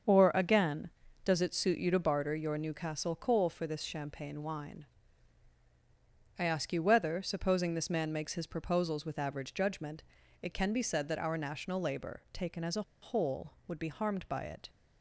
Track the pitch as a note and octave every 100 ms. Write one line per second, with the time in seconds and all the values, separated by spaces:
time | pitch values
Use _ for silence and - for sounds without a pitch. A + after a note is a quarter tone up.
0 | - G3 F#3 - F3+ G#3+ E3+ D3 E3+ _
1 | - - - F3+ F3 - F#3+ - F3 F3+
2 | E3 D3 C#3+ D#3 D#3 D3+ D#3 D3+ E3 D#3
3 | F3 D#3+ - A#3 F3 - D#3+ D#3 - D#3+
4 | D3 - D3 D3 D3+ D#3 D3 - C#3+ _
5 | - _ - _ - _ _ _ _ _
6 | _ _ - - E3+ D#3+ - E3+ E3 A3+
7 | F3 E3+ - G3 F#3+ F#3 F3 E3 - E3+
8 | D#3 D#3 D#3 - D#3 E3 - F3 E3+ D3+
9 | D#3 D3+ C#3+ C#3 C3+ - G3 F#3 D3+ D#3
10 | - - - - F3 - G3 A3 A#3 D#3+
11 | D3 D#3+ E3 D#3+ C#3+ D#3 - F#3 E3 C3+
12 | - - _ - F3 - E3 F#3+ G3+ _
13 | - A3+ D3+ C3 D#3 - - - D#3+ -
14 | G#3+ G3 - C3 - - - _ _ _